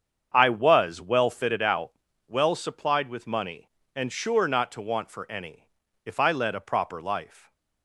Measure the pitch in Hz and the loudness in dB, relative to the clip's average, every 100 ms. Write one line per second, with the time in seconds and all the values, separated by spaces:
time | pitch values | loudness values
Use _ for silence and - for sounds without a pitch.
0 | _ _ _ 127 127 110 139 151 104 - | _ _ _ 4 4 6 6 6 4 -6
1 | 90 123 123 - 120 110 107 87 - _ | 0 2 2 0 -4 0 0 0 -4 _
2 | _ _ _ 120 156 170 - - 151 147 | _ _ _ 0 0 0 -8 -6 -2 -2
3 | 135 120 - 110 92 80 _ _ _ 135 | -2 -10 -6 -4 -4 -10 _ _ _ -8
4 | 127 - 226 226 175 131 123 - 104 113 | -6 -6 0 0 2 0 -2 -8 -4 -4
5 | 101 - - 104 87 - _ _ _ _ | -6 -14 -10 -10 -10 -18 _ _ _ _
6 | - - 147 151 113 98 - 113 90 85 | -10 0 0 2 -2 -4 -4 -4 -2 -8
7 | 87 101 78 - _ _ _ _ | -6 -6 -8 -20 _ _ _ _